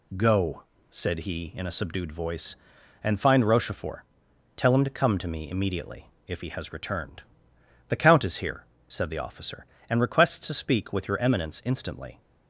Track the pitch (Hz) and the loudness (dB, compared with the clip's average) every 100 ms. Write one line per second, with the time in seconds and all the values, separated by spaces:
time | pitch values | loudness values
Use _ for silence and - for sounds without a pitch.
0 | _ 95 113 107 85 69 - _ _ - | _ 0 4 4 2 -4 -16 _ _ -4
1 | 101 82 85 85 82 - 90 - 92 95 | -2 -2 -4 -6 -6 -6 -4 -2 -2 -4
2 | 85 80 82 85 - - _ - - _ | -6 -4 -4 -2 -4 -6 _ -20 -20 _
3 | 107 104 135 135 110 117 - 104 78 - | -2 2 6 6 6 4 2 -6 -8 -10
4 | _ _ _ _ _ - 131 131 135 - | _ _ _ _ _ 0 4 4 2 0
5 | 131 95 87 80 78 95 98 87 - - | 0 2 -2 -6 -6 -2 -2 -2 -8 -14
6 | - _ - 87 80 82 78 80 - 92 | -18 _ -12 -10 -8 -10 -10 -10 -6 -6
7 | 71 - - _ _ _ _ _ _ 123 | -6 -14 -20 _ _ _ _ _ _ 4
8 | 156 160 95 - 85 - _ _ _ - | 8 8 6 -2 -4 -8 _ _ _ -4
9 | 82 78 60 - - - - _ _ 117 | -4 -4 -6 -8 -12 -12 -18 _ _ 0
10 | 120 - 165 - - 147 - 120 - 98 | 2 4 4 2 -4 -6 0 0 0 -6
11 | - 101 127 107 80 - 120 131 - - | -2 0 2 0 -2 -4 -4 -4 -4 -8
12 | 65 - _ _ | -14 -16 _ _